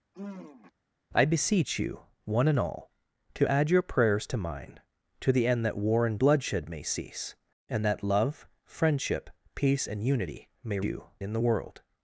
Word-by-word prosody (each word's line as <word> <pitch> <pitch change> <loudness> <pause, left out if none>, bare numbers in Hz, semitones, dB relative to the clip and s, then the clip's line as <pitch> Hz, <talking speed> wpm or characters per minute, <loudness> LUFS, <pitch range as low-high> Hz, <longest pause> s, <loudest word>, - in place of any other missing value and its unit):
I - - +6
beseech 165 +4 +2
you, - - -5 0.2
one 115 +7 +2
and 150 -3 +4
all, - - -4 0.4
to - - +2
add 145 +3 +2
your 180 0 +6
prayers 110 - +2
to 125 - -3
mine 85 - -8 0.4
to 130 - +3
the 125 -2 +3
end 120 -2 +2
that 110 - -1
war 110 +3 +2
and 110 -3 -2
bloodshed 130 - +3
may 80 -4 -9
cease, - - -5 0.3
and 110 -1 -1
that 105 - 0
Love, 100 +9 0 0.2
Friendship, 155 -4 -1 0.2
Peace 140 -1 +1
and 105 0 -6
Unity 120 - -2
may 105 -4 -3
you 105 - -5
in 100 +2 -6
the 115 - -1
World. 115 -1 -1
115 Hz, 165 wpm, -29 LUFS, 105-140 Hz, 0.4 s, I